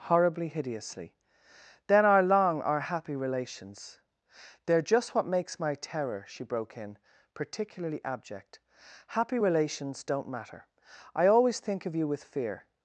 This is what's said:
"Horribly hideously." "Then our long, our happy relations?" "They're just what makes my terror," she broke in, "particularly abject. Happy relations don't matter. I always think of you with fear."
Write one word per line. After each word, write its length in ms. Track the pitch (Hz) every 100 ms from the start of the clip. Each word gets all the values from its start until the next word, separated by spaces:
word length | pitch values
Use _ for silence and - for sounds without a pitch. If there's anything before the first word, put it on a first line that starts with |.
"Horribly 420 | - 170 175 165 165
hideously." 680 | 156 127 110 - - 85 _ _ _ _ - - _ -
"Then 180 | 202
our 180 | 208 196
long, 380 | 185 196 185 156
our 180 | - 151
happy 360 | 143 170 -
relations?" 840 | 143 131 131 127 - 98 101 - - _ _ _ - - _
"They're 160 | - 165
just 340 | 156 233 -
what 120 | 233 175
makes 320 | 180 175 -
my 160 | 156
terror," 500 | 143 - 160 139 101 98
she 160 | -
broke 340 | 120 120 110 -
in, 200 | 104 104 _ _ _
"particularly 640 | - 147 - 208 - 165 151
abject. 560 | 135 123 - 98 _ - _ _ - - _
Happy 300 | 220 226 247
relations 680 | 202 160 151 - 139 139
don't 240 | - 139 -
matter. 380 | 123 107 - _ _ _ - -
I 120 | - 185
always 340 | 226 247 220
think 260 | - 196 180
of 100 | 160
you 100 | 151
with 160 | 143
fear." 440 | - 143 117 95 _ _